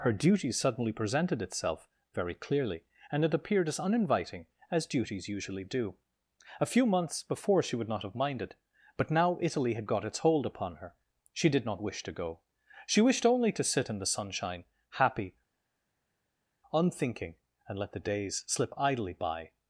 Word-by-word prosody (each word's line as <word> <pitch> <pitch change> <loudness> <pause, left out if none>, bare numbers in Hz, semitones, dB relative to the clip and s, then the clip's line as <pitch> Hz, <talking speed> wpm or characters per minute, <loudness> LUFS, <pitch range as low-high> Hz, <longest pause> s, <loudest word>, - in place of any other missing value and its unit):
Her 125 - +4
duty 175 - +4
suddenly 120 -4 +1
presented 145 - 0
itself - - -3 0.3
very 90 -1 -3
clearly, 125 - -2 0.3
and 145 +1 +1
it 165 0 +3
appeared 185 0 +1
as 150 - -2
uninviting 190 - +1 0.2
as 165 -2 +1
duties 105 - -3
usually 95 -1 -6
do. 100 0 -3 0.6
A - - +3
few 245 +2 +5
months 180 -7 +1
before 195 -6 +2
she 130 - -3
would 115 -2 -4
not 105 -3 -3
have 100 +2 -9
minded, 130 -6 -3 0.4
but - - -1
now 170 +2 +4
Italy 145 -8 +1
had 115 -1 -6
got 105 -1 -1
its 110 - -4
hold 160 -5 +4
upon 105 - -6
her. - - -15 0.4
She 170 - +4
did 140 -4 +2
not 105 -5 -4
wish - - -4
to - - -8
go; 80 -1 -7 0.5
she - - +5
wished 250 +2 +6
only 235 -3 +5
to - - -2
sit 130 -5 +2
in 105 - -5
the 95 - -3
sunshine, 95 -3 -2 0.3
happy, 95 - +1 1.4
unthinking, 150 - 0 0.3
and 100 - -7
let 100 -2 -6
the - - -7
days 100 -2 -2
slip - - 0
idly 130 -10 +1
by. 80 -2 -5
125 Hz, 175 wpm, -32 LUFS, 100-165 Hz, 1.4 s, wished